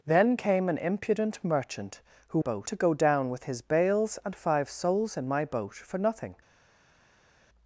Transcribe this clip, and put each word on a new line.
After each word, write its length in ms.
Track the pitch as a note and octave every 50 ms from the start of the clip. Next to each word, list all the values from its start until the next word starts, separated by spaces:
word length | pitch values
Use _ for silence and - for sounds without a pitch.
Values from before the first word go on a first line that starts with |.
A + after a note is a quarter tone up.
| _
Then 300 | D3+ D#3+ F3 G#3 A#3+ B3
came 320 | A3+ - G#3 F#3+ F#3 F#3
an 120 | F3+ D#3+ -
impudent 640 | - E3+ G3+ G3+ - - G#3 G#3 G#3+ G#3+ G#3 - -
merchant 580 | F3 D#3 C#3 A#2+ - - - G2+ F#2+ - - _ _ - - _ _
who 100 | - D#3+
boat 300 | D#3 B2+ A2+ G2+ -
to 80 | - A3
go 180 | - F#3+ F3 D#3+
down 380 | C#3 D#3+ D3 D3 C#3 C3 B2+
with 140 | B2 B2 -
his 180 | - C3 A#2 -
bales 560 | _ D#3 D#3+ F3+ F#3+ G3+ G#3+ A3 G#3+ - - _
and 120 | G3+ F#3
five 340 | - - F3 D#3 D3 C#3+ -
souls 480 | - - - F3 F#3 G3+ A3 G#3+ -
in 100 | D#3 B2+
my 180 | C3 C#3 C#3+ D#3
boat 300 | C#3+ - A#2 G#2 G2+ -
for 220 | - - - -
nothing. 380 | F#3 G3 A3 A3 - - F#2+ F#2 _ _ _ _ _ _ _ _ _ _ _ _ _ _ _ _ _ _ _ _ _ _ _ _ _ _